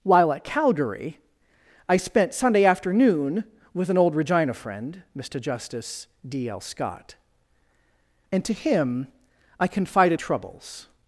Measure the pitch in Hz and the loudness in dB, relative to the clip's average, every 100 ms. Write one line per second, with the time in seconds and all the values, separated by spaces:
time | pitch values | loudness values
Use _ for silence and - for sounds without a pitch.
0 | 190 180 165 143 - 285 302 156 127 98 | 6 6 6 0 -4 0 2 2 -2 -4
1 | 135 - _ _ _ _ _ _ - 180 | -10 -12 _ _ _ _ _ _ 0 0
2 | - 220 185 - 254 208 196 180 185 202 | 2 0 0 0 2 4 4 4 0 4
3 | 262 165 139 185 - _ _ 175 180 185 | 4 4 -2 -4 -6 _ _ -6 0 4
4 | 175 151 156 175 147 113 110 101 123 185 | 4 2 0 0 0 -4 -10 -10 -10 -12
5 | _ 143 - 139 131 120 - 120 - - | _ -14 -10 -8 -6 -8 -8 -10 -10 -16
6 | - _ 131 135 120 95 - - 117 87 | -18 _ -10 -8 -6 -8 -12 -8 -8 -8
7 | - - _ _ _ _ _ _ _ _ | -20 -20 _ _ _ _ _ _ _ _
8 | _ _ _ 190 - 220 320 214 131 123 | _ _ _ -4 -2 -4 0 0 0 -4
9 | 135 _ _ _ _ - 185 - 185 196 | -8 _ _ _ _ -6 -4 -2 -2 2
10 | 180 165 - 139 92 - - - - _ | 4 2 -2 -4 -6 -18 -20 -20 -20 _